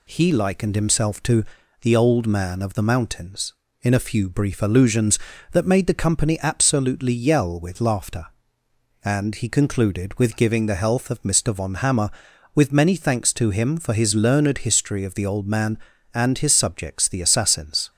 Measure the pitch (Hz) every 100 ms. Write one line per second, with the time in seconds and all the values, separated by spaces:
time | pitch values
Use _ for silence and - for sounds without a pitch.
0 | _ - 170 135 98 92 107 104 104 -
1 | 107 - - 113 101 - _ _ 120 113
2 | 120 120 113 101 92 90 98 - 107 127
3 | 113 - 90 98 - _ _ _ 123 123
4 | - 113 92 90 101 - 104 120 127 110
5 | 107 - - - - 175 180 190 185 175
6 | 165 165 147 - 147 - - 147 127 131
7 | 127 120 123 156 90 85 85 - 117 104
8 | - 90 78 _ _ _ _ _ _ _
9 | 101 101 104 - 120 - 143 - 107 90
10 | 95 - 123 - 117 113 107 98 110 127
11 | - 117 101 - - 98 95 95 135 123
12 | 104 - - _ _ - 139 143 160 185
13 | - 123 - - 113 98 120 160 - 107
14 | 110 107 110 143 147 131 110 - - 101
15 | 95 - 98 104 101 107 107 110 - _
16 | _ 120 123 127 147 - 98 - 78 -
17 | - 95 85 - 104 - 76 - -